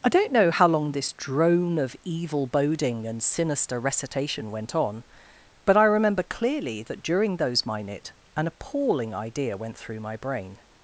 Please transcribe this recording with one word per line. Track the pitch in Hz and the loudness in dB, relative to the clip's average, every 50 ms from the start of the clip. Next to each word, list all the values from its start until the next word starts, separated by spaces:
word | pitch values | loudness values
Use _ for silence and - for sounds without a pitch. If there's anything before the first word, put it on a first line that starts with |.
| - | 2
I | 196 | 4
don't | - 359 427 508 | 4 4 2 4
know | 277 240 196 | 4 4 4
how | 170 165 - 180 | 4 6 6 6
long | 170 165 151 151 147 | 6 6 4 0 0
this | 143 143 135 - | -2 -2 -4 -6
drone | - - - 143 131 143 165 175 175 175 180 175 170 | -8 -10 -8 -2 2 4 4 6 4 4 2 2 0
of | 156 135 123 - - _ | 0 0 -2 -4 -10 _
evil | 180 165 165 175 151 151 147 135 | -6 -6 -4 -4 -2 -2 -2 -2
boding | 123 - 143 143 147 160 151 151 127 117 113 110 | 0 0 0 2 2 0 0 0 -2 -2 -2 -6
and | 113 113 113 | -6 -6 -4
sinister | - - - - 165 160 143 - - - 127 | -4 -4 -2 -2 0 0 0 -2 -4 -4 -4
recitation | 120 117 135 - - - 127 - 135 143 147 - - 110 107 | -2 -2 -2 -2 -2 -6 -4 -4 -4 -4 -4 -4 -6 -6 -6
went | 104 110 107 - - | -6 -8 -8 -4 -2
on. | 165 143 107 104 113 - _ - - - - - - _ _ _ _ _ | -2 -2 -2 -4 -8 -14 _ -20 -20 -20 -20 -20 -20 _ _ _ _ _
But | - 190 | 4 6
I | 214 214 | 8 6
remember | 214 208 214 220 214 202 185 | 6 6 4 4 2 2 0
clearly | 175 _ - - 233 254 294 302 190 131 110 104 110 | -2 _ -4 -2 -2 0 0 -2 -4 -4 -6 -6 -6
that | - 110 98 | -8 -10 -8
during | - 156 165 190 220 208 185 | -2 0 2 2 2 0 0
those | 170 156 131 123 - - | 0 -2 0 0 -2 -2
minute | 120 110 107 104 98 101 - - - - _ _ _ _ | -2 -6 -4 -6 -8 -10 -10 -12 -16 -20 _ _ _ _
an | 156 156 | -2 -2
appalling | 165 - _ - - - 285 285 262 185 135 117 110 107 | -2 -4 _ -14 -6 -4 0 0 2 2 0 -2 -4 -4
idea | 92 110 113 113 147 139 120 101 | -6 -6 -6 -4 -4 -4 -2 -4
went | 98 113 113 107 | -4 -6 -8 -10
through | - - - 110 110 | -12 -12 -10 -10 -8
my | 107 110 110 | -8 -8 -8
brain. | 110 - 135 135 113 92 92 98 - _ _ _ _ | -8 -6 -6 -6 -6 -8 -10 -16 -18 _ _ _ _